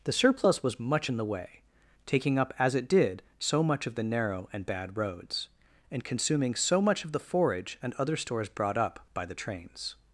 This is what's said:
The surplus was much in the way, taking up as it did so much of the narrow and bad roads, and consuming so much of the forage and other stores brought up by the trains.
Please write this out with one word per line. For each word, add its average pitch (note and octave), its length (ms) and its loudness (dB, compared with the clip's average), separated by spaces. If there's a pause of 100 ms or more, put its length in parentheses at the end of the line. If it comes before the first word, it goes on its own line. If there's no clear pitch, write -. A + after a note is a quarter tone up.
The - 80 -2
surplus A#3+ 520 4
was B2 160 -2
much C#3 320 0
in A#2+ 80 0
the A2 80 -2
way, F#2+ 360 -6 (440)
taking C3+ 320 2
up C3 200 0
as C3 160 4
it B2+ 140 0
did B2 340 4 (160)
so - 240 0
much D3+ 240 2
of A#2 100 -6
the A2+ 80 -2
narrow A2 500 -2
and G2 120 -6
bad F#2+ 300 -6
roads, G2 540 -6 (420)
and B2+ 120 -4
consuming C3+ 520 0
so - 240 2
much G3+ 240 2
of D#3+ 80 -10
the D3 80 -2
forage A2 640 0
and B2 140 -6
other D3 200 0
stores A2+ 340 -4
brought G2+ 280 -2
up G#2+ 360 -2
by F2+ 120 -4
the F2 80 -12
trains. - 640 -10 (180)